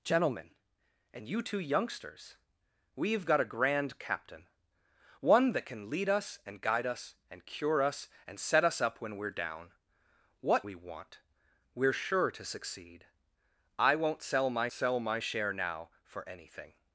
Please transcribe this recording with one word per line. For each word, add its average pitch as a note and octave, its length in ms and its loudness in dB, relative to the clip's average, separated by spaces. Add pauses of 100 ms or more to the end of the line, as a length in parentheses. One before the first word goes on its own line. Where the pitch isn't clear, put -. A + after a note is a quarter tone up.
Gentlemen, C3+ 480 2 (600)
and G#2+ 140 -12
you G3+ 140 -2
two G#3+ 180 -4
youngsters, D#3+ 760 -2 (580)
we've F#3+ 300 0
got D3+ 160 6
a B2 40 2
grand C3 540 2
captain - 480 -6 (720)
one A#3 320 8
that C#3+ 140 -2
can G#2 240 -10
lead F3+ 180 -2
us G3+ 380 -2
and G2+ 160 -10
guide A#2 240 0
us, B2 300 -6 (140)
and F#2 160 -16
cure D3+ 360 0
us, C#3 260 -2 (180)
and G2+ 140 -12
set D#3+ 240 4
us E3+ 160 2
up A#2 220 0
when G#2+ 160 -6
we're G2+ 140 -4
down. E2+ 400 -6 (680)
What D#3+ 260 2
we G#2 100 -8
want? E2+ 460 -14 (560)
We're C3 180 2
sure F3+ 380 0
to - 120 -14
succeed. E2+ 600 -12 (720)
I C3 180 6
won't D#3 280 -2
sell C3+ 260 2
my A#2+ 220 0
sell B2+ 280 0
my A2+ 220 -2
share G#2+ 340 -2
now E2+ 360 -6 (140)
for - 240 -12
anything." E2 460 -16 (220)